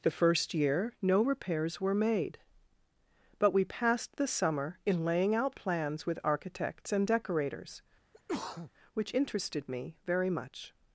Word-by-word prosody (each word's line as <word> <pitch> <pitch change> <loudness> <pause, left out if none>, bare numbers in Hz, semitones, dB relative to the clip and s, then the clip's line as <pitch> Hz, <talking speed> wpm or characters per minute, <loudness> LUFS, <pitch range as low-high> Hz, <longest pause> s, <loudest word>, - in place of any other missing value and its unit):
The 165 - +4
first 170 +2 +3
year 155 - +1
no 190 +1 +5
repairs 175 - -1
were 195 +1 +2
made, 215 +2 +1 1.0
but 205 -2 +5
we 195 -1 +4
passed 235 +4 0
the 280 -1 0
summer 155 - 0
in 180 -5 +2
laying 180 +6 +3
out 270 +4 0
plans 155 -5 -2
with 170 -1 -2
architects 155 +4 -2
and 200 0 +3
decorators, 190 -11 -1 1.1
which 215 -2 -3
interested 200 - -1
me 130 +6 -7
very 180 +1 +1
much. 145 -8 -6
185 Hz, 135 wpm, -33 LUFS, 160-210 Hz, 1.1 s, no